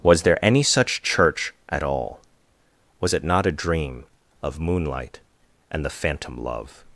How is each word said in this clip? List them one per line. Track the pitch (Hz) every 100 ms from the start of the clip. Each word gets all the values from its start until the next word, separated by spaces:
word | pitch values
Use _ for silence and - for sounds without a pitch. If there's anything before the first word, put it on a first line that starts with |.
Was | 87 82
there | 90 82
any | 107 131
such | 143 - 123 -
church | - - 82 - - _ -
at | 76
all; | 73 69 53 - _ _ _ _ _ _ _ _
was | 90
it | 85
not | 76 90
a | 98
dream | 78 82 82 71 62 - _ _ _
of | 71 69
moonlight | 82 90 78 65 62 - _ _ _ _ _
and | 78
the | 71
phantom | - 82 73 - 60
love? | 60 58 55 - -